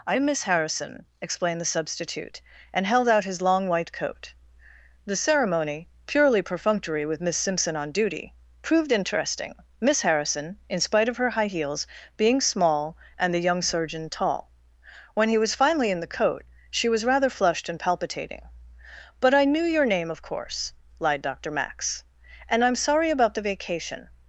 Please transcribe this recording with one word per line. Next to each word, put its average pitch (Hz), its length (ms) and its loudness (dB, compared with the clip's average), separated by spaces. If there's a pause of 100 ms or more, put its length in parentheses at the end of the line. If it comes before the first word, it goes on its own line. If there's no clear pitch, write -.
"I 180 80 2
am 262 100 2
Miss 285 200 0
Harrison," 156 640 -2 (140)
explained 170 400 -4
the 170 60 -6
substitute, - 720 -6 (320)
and 190 140 0
held 240 240 4
out 208 160 4
his 185 160 -6
long 185 260 2
white 170 240 -2
coat. - 420 -8 (720)
The 196 140 -4
ceremony, 170 720 0 (160)
purely 277 360 4
perfunctory 170 640 -2
with 156 140 -2
Miss 175 160 -2
Simpson 175 400 -2
on 147 160 -6
duty, 196 420 -2 (280)
proved 311 320 2
interesting, - 600 -2 (260)
Miss 277 180 2
Harrison, 151 580 0 (120)
in 180 100 -2
spite 220 300 2
of 233 80 -8
her 247 140 0
high 214 160 0
heels, 151 380 -4 (300)
being 233 240 2
small 160 560 2 (220)
and 175 160 0
the 175 100 0
young 180 180 2
surgeon 160 460 -4
tall. 156 420 -4 (640)
When 214 120 4
he 226 100 2
was 214 160 0
finally 269 380 2
in 175 80 -2
the 165 80 -8
coat, - 380 0 (260)
she - 160 -2
was 220 160 0
rather 262 240 2
flushed 185 400 0
and 170 100 -8
palpitating. 175 720 -4 (720)
"But 254 140 6
I 285 100 6
KNEW 302 220 2
your 320 200 2
name, 175 240 0
of 160 120 -8
course," - 500 -8 (280)
lied 147 220 0
Doctor 139 300 -6
Max. - 540 -6 (420)
"And 233 160 2
I'm 247 120 4
sorry 311 340 2
about 247 240 4
the 214 80 -4
vacation." 190 680 -6 (200)